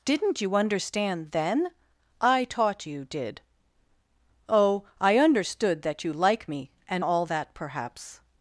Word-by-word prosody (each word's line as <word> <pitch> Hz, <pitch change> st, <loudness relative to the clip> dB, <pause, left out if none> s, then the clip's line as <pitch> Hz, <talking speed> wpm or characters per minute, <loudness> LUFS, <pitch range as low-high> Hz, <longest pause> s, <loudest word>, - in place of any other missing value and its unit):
Didn't 310 Hz, -, +1 dB
you 200 Hz, 0 st, -1 dB
understand 200 Hz, -5 st, -1 dB
then? 175 Hz, -, 0 dB, 0.5 s
I 255 Hz, +2 st, +4 dB
taught 210 Hz, -5 st, -1 dB
you 145 Hz, -3 st, -10 dB
did." 130 Hz, -, -8 dB, 1.1 s
"Oh, 200 Hz, -2 st, +4 dB, 0.2 s
I 195 Hz, +3 st, +5 dB
understood 215 Hz, -, +3 dB
that 155 Hz, -2 st, -4 dB
you 165 Hz, -, -2 dB
like 190 Hz, +8 st, +2 dB
me, 140 Hz, -3 st, -8 dB, 0.2 s
and 185 Hz, -3 st, -2 dB
all 175 Hz, 0 st, +1 dB
that, 160 Hz, -3 st, -4 dB
perhaps. -, -, -10 dB
195 Hz, 135 wpm, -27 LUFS, 165-220 Hz, 1.1 s, I